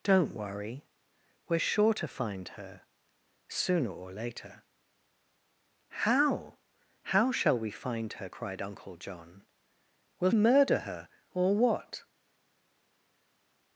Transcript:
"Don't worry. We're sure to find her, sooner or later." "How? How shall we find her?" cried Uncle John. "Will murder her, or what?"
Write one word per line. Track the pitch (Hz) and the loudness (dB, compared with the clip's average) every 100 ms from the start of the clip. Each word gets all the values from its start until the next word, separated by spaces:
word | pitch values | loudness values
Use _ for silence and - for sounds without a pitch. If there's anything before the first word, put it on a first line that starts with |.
"Don't | - 190 127 | 6 4 4
worry. | 104 101 101 107 135 _ _ _ _ _ _ _ | -2 -6 -6 -6 -8 _ _ _ _ _ _ _
We're | 165 | 0
sure | - - 214 | 0 4 4
to | 220 156 | 2 -4
find | - 113 98 87 | -2 -4 -4 -8
her, | - 95 95 _ _ _ _ _ _ _ | -10 -12 -12 _ _ _ _ _ _ _
sooner | - - 180 117 | -6 0 0 0
or | 85 92 | -4 -10
later." | 95 120 - 101 - _ _ _ _ _ _ _ _ _ _ _ _ _ | -6 -8 -8 -16 -18 _ _ _ _ _ _ _ _ _ _ _ _ _
"How? | - 214 262 294 135 76 - _ _ _ _ | -2 2 4 2 0 -6 -18 _ _ _ _
How | - 196 254 | 0 2 2
shall | 233 165 123 | 2 2 2
we | 110 | 0
find | - 131 117 110 | -4 -4 -2 -4
her?" | - 95 | -6 -10
cried | - 107 95 | -8 -8 -6
Uncle | 98 101 - 87 | -8 -8 -14 -12
John. | - 87 82 95 _ _ _ _ _ _ _ _ | -12 -12 -14 -20 _ _ _ _ _ _ _ _
"Will | 185 | 2
murder | 220 214 269 277 131 | 4 6 6 6 2
her, | 104 87 85 _ _ | 0 -10 -12 _ _
or | 180 185 | 0 2
what?" | 202 240 160 - - - _ _ _ _ _ _ _ _ _ _ _ _ _ _ _ _ | 4 2 0 -4 -18 -18 _ _ _ _ _ _ _ _ _ _ _ _ _ _ _ _